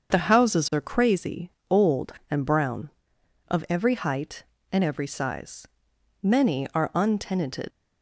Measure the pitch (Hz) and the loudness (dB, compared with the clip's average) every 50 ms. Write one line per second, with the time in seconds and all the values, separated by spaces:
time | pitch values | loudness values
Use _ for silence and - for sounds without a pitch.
0 | _ _ - 180 156 170 214 240 247 220 - 170 151 - - 147 - - - - | _ _ 0 0 4 4 6 6 6 4 2 0 0 0 -4 -4 -4 -2 0 2
1 | 247 240 196 175 - - - - 170 - _ _ _ _ 185 202 208 175 139 131 | 2 4 2 0 -2 -6 -8 -8 -12 -14 _ _ _ _ 2 4 4 4 2 0
2 | 156 - - - _ _ 151 143 135 135 151 156 147 131 117 - 151 147 _ _ | -4 -8 -14 -20 _ _ -4 -2 0 2 2 2 2 0 -4 -6 -10 -12 _ _
3 | _ _ _ _ _ _ _ _ _ _ - 165 160 - 175 175 202 247 254 - | _ _ _ _ _ _ _ _ _ _ -4 -4 -2 -4 -4 0 2 0 0 0
4 | - 160 135 135 156 _ - - - _ _ _ _ _ - 190 190 156 139 - | -2 -4 -4 -4 -6 _ -12 -20 -20 _ _ _ _ _ 0 0 0 0 0 -4
5 | 143 135 - - 139 131 87 67 - - - - - _ _ _ _ _ _ _ | -8 -8 -6 -6 -6 -4 -4 -8 -12 -14 -18 -20 -20 _ _ _ _ _ _ _
6 | _ _ _ _ - 190 220 269 277 214 143 131 139 - - 160 156 - - 170 | _ _ _ _ 0 2 2 4 2 2 0 -2 -4 -4 -2 -4 -4 -2 0 0
7 | 196 220 214 202 - - 190 185 165 135 - - - - _ _ _ _ _ _ | 0 0 0 -2 -2 -4 -4 -2 -2 -4 -4 -8 -10 -10 _ _ _ _ _ _